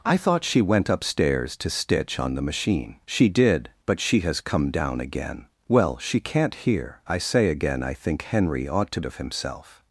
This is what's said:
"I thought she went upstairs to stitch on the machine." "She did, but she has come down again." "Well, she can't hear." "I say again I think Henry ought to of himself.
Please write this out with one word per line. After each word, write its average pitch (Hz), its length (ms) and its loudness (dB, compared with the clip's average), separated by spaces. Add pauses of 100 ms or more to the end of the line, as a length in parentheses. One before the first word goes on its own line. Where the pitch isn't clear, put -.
"I 165 140 2
thought 175 260 2
she 123 200 4
went 92 260 2
upstairs 69 680 0
to - 120 -4
stitch - 480 -2
on 65 160 -2
the 67 80 -4
machine." 71 540 -2 (100)
"She - 240 4
did, 95 400 4 (160)
but 98 140 0
she 113 220 2
has 82 200 -2
come 73 300 0
down 65 280 -2
again." 67 460 -8 (220)
"Well, 92 320 4
she - 200 -2
can't - 360 -2
hear." 73 520 -4
"I 90 120 -2
say 110 300 2
again 71 340 -2
I 65 100 -4
think 76 300 -4
Henry 78 440 0
ought 95 260 -2
to - 120 -4
of 64 120 -10
himself. - 760 -10